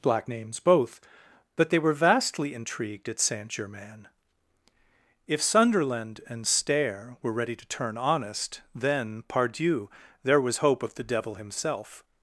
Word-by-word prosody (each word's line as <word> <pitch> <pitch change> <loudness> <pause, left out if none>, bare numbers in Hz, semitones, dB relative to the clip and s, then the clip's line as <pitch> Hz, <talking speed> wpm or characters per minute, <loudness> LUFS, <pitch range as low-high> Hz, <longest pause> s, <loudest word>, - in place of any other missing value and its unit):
Black 115 +2 +1
names 115 -1 -8
both. 175 -9 +4 0.6
But 165 -1 +3
they 170 - +5
were 160 -1 +3
vastly 165 - +3
intrigued 115 -2 -8
at 110 - -6
Saint 110 -2 +1
Germain. 105 0 -10 1.2
If 150 0 -1
Sunderland 140 - +3
and 115 -2 -10
Stair 125 -5 +1
were 115 -3 -3
ready 120 0 -3
to - - -19
turn 115 -3 -5
honest, 130 -5 -2
then 120 -5 -2
pardieu, 125 -1 0 0.3
there 140 +2 +5
was 125 -3 0
hope 140 -5 +3
of 115 - -6
the 125 - -8
devil 110 -2 -3
himself. 105 -2 -6
120 Hz, 140 wpm, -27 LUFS, 110-145 Hz, 1.2 s, they